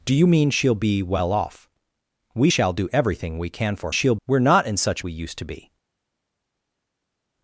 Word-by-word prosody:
Do 130 - 0
you 170 +5 +5
mean 155 -4 +4
she'll 130 -2 +2
be 105 -2 -1
well 90 -1 -2
off?"" - - -4 0.6
We 140 +8 +3
shall 95 - +2
do - - -4
everything 80 -1 -2
we 85 0 -6
can 105 +3 -4
for - - -9
she'll. 130 -4 +2
We're 135 +1 +2
not 130 +2 +4
in 105 -2 -4
such 95 - -1
we 90 - -8
used 80 0 -11
to - - -9
be. - - -15
105 Hz, 185 wpm, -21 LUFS, 90-135 Hz, 0.6 s, you